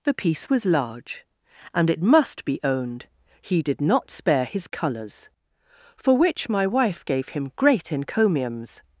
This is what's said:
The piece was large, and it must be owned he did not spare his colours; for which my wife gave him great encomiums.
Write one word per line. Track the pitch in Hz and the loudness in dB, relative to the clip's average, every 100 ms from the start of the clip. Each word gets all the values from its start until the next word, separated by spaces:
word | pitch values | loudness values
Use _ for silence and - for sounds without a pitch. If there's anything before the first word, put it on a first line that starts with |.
The | - | -2
piece | - 170 156 - | 0 -2 -2 0
was | 262 | 0
large, | 202 160 120 117 - - _ _ _ - - | 2 0 0 -10 -14 -16 _ _ _ -20 -6
and | 175 165 | 0 2
it | 160 | 2
must | 185 311 - - | 4 4 4 -4
be | - 139 | -4 -2
owned | 143 131 123 120 - _ _ _ | 0 0 -2 -8 -14 _ _ _
he | - 175 | -2 0
did | 143 135 | 0 0
not | 147 247 - | 2 2 -2
spare | - - 139 | -4 0 0
his | 127 196 - | 0 -6 -6
colours; | - 156 113 110 - - _ _ _ _ _ - | -4 -4 -4 -8 -14 -20 _ _ _ _ _ -20
for | _ - 254 | _ 2 4
which | 339 - - | 2 0 -4
my | 202 | 0
wife | 190 247 233 175 | 0 2 0 -2
gave | - 131 131 151 | -2 -2 -2 -6
him | 135 | -6
great | - 285 226 - | 2 2 2 0
encomiums. | 139 139 - 214 156 127 117 113 - _ _ | -4 -2 2 2 2 0 -6 -10 -14 _ _